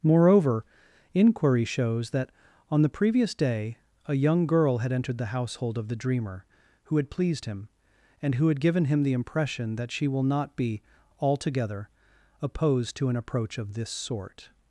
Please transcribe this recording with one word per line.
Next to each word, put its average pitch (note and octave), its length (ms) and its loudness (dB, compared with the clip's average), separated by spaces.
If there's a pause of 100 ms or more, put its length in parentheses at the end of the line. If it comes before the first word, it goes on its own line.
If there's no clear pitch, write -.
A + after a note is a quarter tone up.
Moreover, D#3+ 600 6 (480)
inquiry D#3 520 4
shows A#2 460 -2
that C3 200 -4 (380)
on D3+ 120 2
the D3+ 80 4
previous A3 460 0
day A2+ 420 -2 (300)
a D3 60 -4
young D#3 340 2
girl D3 320 2
had B2 120 -2
entered B2+ 260 -2
the A#2+ 100 -6
household A#2+ 500 -6
of G#2+ 100 -6
the A#2 80 -4
dreamer A2 500 -4 (400)
who D#3 120 0
had C#3+ 120 0
pleased F3 360 -2
him, G2+ 240 -10 (520)
and C#3+ 140 0
who D3 120 2
had D3+ 120 2
given E3+ 260 2
him D3 180 2
the C#3 100 2
impression B2 600 -4
that A#2+ 160 -8
she - 160 -4
will C3+ 160 0
not C#3 320 0
be A2+ 260 -4 (380)
altogether C3 720 -2 (520)
opposed C3+ 560 -2
to C3+ 120 0
an A#2+ 60 0
approach A#2 420 -4
of G#2 160 -10
this A2+ 160 -6
sort. - 600 -10 (200)